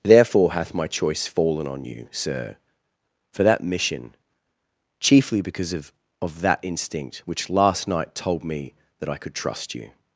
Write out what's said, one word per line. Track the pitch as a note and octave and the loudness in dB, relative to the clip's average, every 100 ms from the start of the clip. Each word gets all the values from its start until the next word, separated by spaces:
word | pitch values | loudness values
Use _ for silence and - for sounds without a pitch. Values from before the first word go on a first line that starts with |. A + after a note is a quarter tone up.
Therefore | F#2+ A2+ A#2+ G#2+ F2 | 10 8 8 4 2
hath | F2 E2 | 0 -6
my | F2 D#2+ | -6 -6
choice | - D#2 D#2 - | -2 -2 -2 -4
fallen | - E2 D#2 D2 | 0 0 0 -6
on | C2+ | -8
you, | B1 A#1 A#1 | -10 -14 -12
sir, | - D#2 C2+ A1 G1+ _ _ _ _ _ _ _ | -8 -6 -6 -8 -14 _ _ _ _ _ _ _
for | - | 2
that | G2 A2 | 4 4
mission, | F2+ F2+ - C#2+ A#1+ _ _ _ _ _ _ _ _ _ | 0 -4 -4 -6 -12 _ _ _ _ _ _ _ _ _
chiefly | - C#3 - G#2+ | 6 6 6 -4
because | F#2 - F2 | -4 -8 -6
of | F2 C#2+ _ _ _ | -6 -10 _ _ _
of | F2 D#2+ | -8 -2
that | F#2 - | -2 0
instinct | F#2 E2+ - D#2+ C2+ - - | -4 -6 -6 -8 -8 -12 -8
which | E2 - | -8 0
last | F#2+ G2 F#2 - | 4 4 2 -2
night | F2 - | -2 -4
told | - F#2+ E2+ | -6 -4 -4
me | E2 D2+ C#2 _ _ _ | -4 -8 -10 _ _ _
that | C#2+ | -8
I | D2 | -8
could | - | -10
trust | - - A1 - | -8 -8 -8 -12
you. | A#1+ G#1+ _ _ | -12 -14 _ _